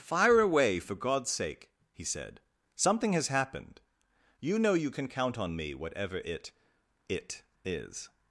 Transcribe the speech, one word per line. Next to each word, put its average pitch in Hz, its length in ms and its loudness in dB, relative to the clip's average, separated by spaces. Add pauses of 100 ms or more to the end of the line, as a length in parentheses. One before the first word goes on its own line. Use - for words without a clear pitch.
"Fire 226 380 4
away, 143 400 4
for 101 160 -6
God's 127 340 -2
sake," - 400 -6 (240)
he 90 100 -14
said. - 380 -8 (340)
"Something 214 380 2
has 156 140 0
happened. - 540 -4 (580)
You 175 180 0
know 220 160 4
you 160 160 2
can 135 180 -6
count 127 300 -2
on 87 180 -2
me, 76 200 -4
whatever 87 420 -6
it 82 340 -6 (560)
it - 360 -8 (200)
is." 73 460 -8 (220)